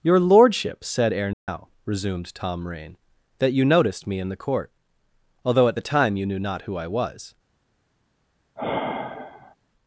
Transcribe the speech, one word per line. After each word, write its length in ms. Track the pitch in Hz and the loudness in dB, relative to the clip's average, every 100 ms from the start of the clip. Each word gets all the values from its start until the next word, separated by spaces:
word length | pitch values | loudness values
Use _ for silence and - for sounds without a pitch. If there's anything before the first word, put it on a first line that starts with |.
"Your 160 | 160 185 | 4 4
lordship 640 | 180 202 240 196 - - | 8 8 8 4 -6 -8
said 300 | - - 113 | -8 -2 0
ere 180 | 95 98 | 0 -4
now," 380 | 98 - 85 - _ | -6 -8 -10 -14 _
resumed 500 | - 101 98 90 87 | -6 -4 -4 -6 -8
Tom 320 | - 92 87 85 | -8 -8 -6 -8
Rain, 300 | 82 80 85 _ _ _ _ | -10 -14 -18 _ _ _ _
"that 120 | 131 | 0
you 120 | 131 | 2
noticed 420 | 131 165 120 - - | 4 4 4 -2 -6
me 140 | 95 | -4
in 80 | 92 | -4
the 80 | 95 | -6
court, 360 | - 127 - _ _ _ _ _ _ _ | -4 -4 -6 _ _ _ _ _ _ _
although 220 | 127 123 120 | 0 4 4
at 100 | |
the 80 | 107 | 2
time 360 | - 147 123 98 | -2 0 2 0
you 80 | 98 | -2
knew 140 | 95 | -4
not 240 | 101 92 | -4 -6
who 120 | - 90 | -8 -8
I 100 | 82 | -6
was. 480 | 107 95 - - _ _ _ _ _ _ _ _ _ _ _ _ - - - - - - - - - - _ _ _ | -4 -6 -8 -20 _ _ _ _ _ _ _ _ _ _ _ _ -10 -6 -4 -4 -8 -10 -14 -18 -20 -20 _ _ _